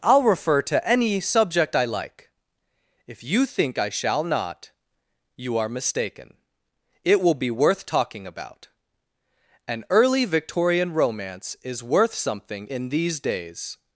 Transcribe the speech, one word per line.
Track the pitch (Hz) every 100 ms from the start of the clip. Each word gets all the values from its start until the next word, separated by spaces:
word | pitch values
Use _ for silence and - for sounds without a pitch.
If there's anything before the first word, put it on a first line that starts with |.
"I'll | 190 277
refer | 247 180 - 143
to | - 143 185
any | 247 233 196
subject | - 226 196 165 156
I | 135
like. | 123 104 76 - _ _ _ _ _ _ _ _ -
If | 117
you | 123 208
think | 269 - 143 123
I | 104
shall | - 113 123
not | 170 139 90 82 - _ _ _ _ _ _
you | - 123 113
are | 110
mistaken. | 123 - - 107 - 60 - _ _ _ _ _ _
It | 165 196
will | 180
be | 139 127
worth | 113 151 190
talking | - 147 120 104 95
about. | 85 62 - - _ _ _ _ _ _ _ _ _ -
An | 117 -
Early | 196 254 262
Victorian | 233 160 - 175 175 175 180
romance | 156 131 107 95 95 - -
is | 127 117
worth | 120 160 226
something | - 135 104 _ 101
in | 104 131 127
these | 151 170 151
days." | 127 98 85 85 - - _